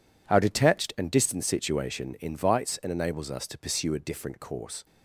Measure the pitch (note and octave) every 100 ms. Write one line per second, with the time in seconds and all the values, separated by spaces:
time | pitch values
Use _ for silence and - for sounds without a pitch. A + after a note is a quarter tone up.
0 | _ _ - G#2 G2+ - C#3+ - - -
1 | F2 C3+ - F2+ - - - D2 C2 -
2 | C2 - D#2+ D#2 F#2+ A#2+ - - F#2 E2+
3 | E2+ D#2 C#2+ C2 - - E2 - E2 D2+
4 | D2 D2+ - - - B1+ A1 - - _